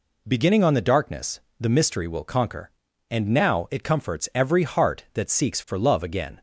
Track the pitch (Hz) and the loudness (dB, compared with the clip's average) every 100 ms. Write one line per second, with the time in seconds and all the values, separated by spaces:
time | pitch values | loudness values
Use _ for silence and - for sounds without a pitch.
0 | _ _ 107 120 160 214 175 135 101 139 | _ _ -4 0 4 4 4 4 4 2
1 | - 67 - - _ _ 113 131 156 101 | 2 -8 -10 -12 _ _ 2 2 2 -2
2 | 85 80 76 127 113 82 87 _ _ _ | -6 -6 -4 -2 -2 -6 -16 _ _ _
3 | _ 117 104 127 190 92 - 135 - 156 | _ -4 0 2 2 0 -4 -8 -2 -2
4 | - 80 - 123 135 180 160 - 117 - | -2 -8 -6 -4 0 0 0 0 0 0
5 | _ - 101 - 123 - - 95 123 98 | _ -6 -4 -2 -2 -4 -6 -2 0 0
6 | 85 92 71 53 | -2 -6 -8 -12